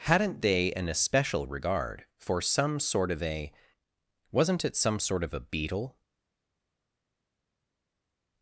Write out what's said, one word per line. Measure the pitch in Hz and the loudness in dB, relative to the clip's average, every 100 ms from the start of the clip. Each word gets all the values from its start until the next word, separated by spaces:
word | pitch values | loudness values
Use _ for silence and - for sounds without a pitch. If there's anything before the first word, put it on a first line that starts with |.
'Hadn't | - 175 208 139 | 4 4 2 0
they | 107 92 90 | 2 4 2
an | - 87 | 0 -2
especial | 80 - 135 139 78 | 0 2 2 2 -2
regard | 67 69 80 92 60 50 - _ | -2 -4 -2 -2 -2 -8 -18 _
for | - 90 | -2 0
some | - - 147 147 | 2 0 0 0
sort | - 104 92 | 0 0 0
of | 82 | 0
a | 80 78 73 _ _ _ _ _ _ _ _ | -2 -4 -8 _ _ _ _ _ _ _ _
wasn't | 123 160 180 | 0 2 2
it | 147 | -2
some | - 113 107 | 0 0 0
sort | - 92 | 0 -2
of | 82 | -2
a | 71 | -6
beetle? | - 78 78 95 131 _ _ _ _ _ _ _ _ _ _ _ _ _ _ _ _ _ _ _ _ _ _ _ _ _ | -6 -4 -2 -4 -6 _ _ _ _ _ _ _ _ _ _ _ _ _ _ _ _ _ _ _ _ _ _ _ _ _